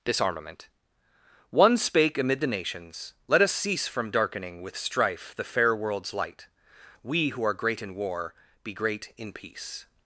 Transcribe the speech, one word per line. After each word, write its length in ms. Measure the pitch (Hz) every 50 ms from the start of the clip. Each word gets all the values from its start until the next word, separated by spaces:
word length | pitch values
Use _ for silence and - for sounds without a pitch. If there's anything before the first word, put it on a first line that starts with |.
| _
Disarmament 640 | 123 113 - 117 95 85 80 78 80 85 - - _ _ _ _ _ _ _ _ _ _ _ _ _ _ _ _ _
One 260 | - 135 185 226 240
spake 400 | 226 - - - 160 156 156 147
amid 240 | 139 131 127 135 139
the 140 | 151 135 110
nations, 580 | 95 87 - - 90 85 82 - - - - _ _ _
"Let 160 | - 135 175 196
us 80 | 196
cease 360 | - - - 202 190 - -
From 220 | - - 127 113 107
darkening 540 | 104 117 110 - - 101 92 90 87 87 90
with 120 | 95 -
strife 600 | - - - - 127 113 101 90 80 - - -
the 80 | - 104
fair 320 | - - 127 117 117 113
World's 360 | 107 107 107 101 98 92 -
light, 360 | - 101 87 85 - - - _ _ _ _ _ - - - - - _ -
We 260 | 113 151 170 160 139
who 140 | 107 123 113
are 100 | 107 101
great 300 | 95 117 113 113 104 110
in 100 | 98 92
war 400 | 98 101 95 90 87 85 82 _ _ _ _ _ _ _
be 100 | 110 98
great 400 | - 107 110 107 104 - - _
in 140 | - 113 104
peace. 540 | 92 - - 85 - - - - - - - _ _ _ _